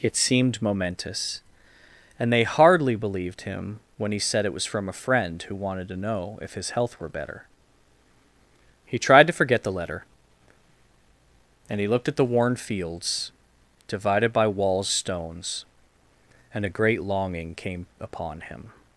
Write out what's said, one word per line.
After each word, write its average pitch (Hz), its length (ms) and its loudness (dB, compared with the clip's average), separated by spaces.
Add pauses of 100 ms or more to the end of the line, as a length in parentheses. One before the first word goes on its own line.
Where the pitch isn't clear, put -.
It - 160 0
seemed 127 460 2
momentous, 95 760 -2 (760)
and 120 140 2
they 117 80 6
hardly 151 540 6
believed 95 460 -4
him 98 400 -8 (160)
when 104 140 -2
he 104 60 -2
said 104 280 0
it 95 80 -2
was 80 120 -4
from 101 240 -4
a 90 40 -8
friend 95 540 -2
who - 60 -8
wanted 95 360 -6
to 92 120 -8
know 104 400 -6
if - 140 -12
his 92 160 -8
health 120 280 -2
were 80 100 -10
better. - 360 -10 (1400)
He - 140 -6
tried 139 300 8
to 170 60 -2
forget 123 300 2
the 104 80 -2
letter, 85 340 -6 (1600)
and 104 100 -4
he 101 80 0
looked 120 200 0
at 151 100 -4
the 139 80 4
worn 120 300 2
fields, 87 760 -6 (560)
divided 104 460 2
by 110 140 4
walls 98 440 0
stones, 85 760 -6 (880)
and 104 100 -2
a 98 60 -2
great 110 320 2
longing 92 520 -4
came 90 340 -10 (120)
upon 80 400 -10
him. - 320 -16 (240)